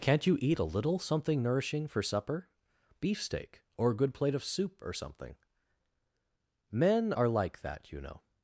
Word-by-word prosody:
Can't 145 +2 +4
you 180 -4 +5
eat 155 +6 +3
a - - +3
little 105 - 0
something 155 -5 0
nourishing 135 +5 0
for 115 -8 -1
supper 105 - -2 0.5
beefsteak, 210 +6 -3
or 120 +3 +4
a - - -2
good 135 +4 +2
plate 140 +1 0
of 140 - -3
soup, 190 0 -2
or - - -7
something?' - - -9 1.4
"Men 205 - +4
are 120 -9 +3
like 105 -6 0
that, - - -10
you 70 - -10
know. 70 +1 -14
140 Hz, 170 wpm, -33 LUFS, 115-165 Hz, 1.4 s, you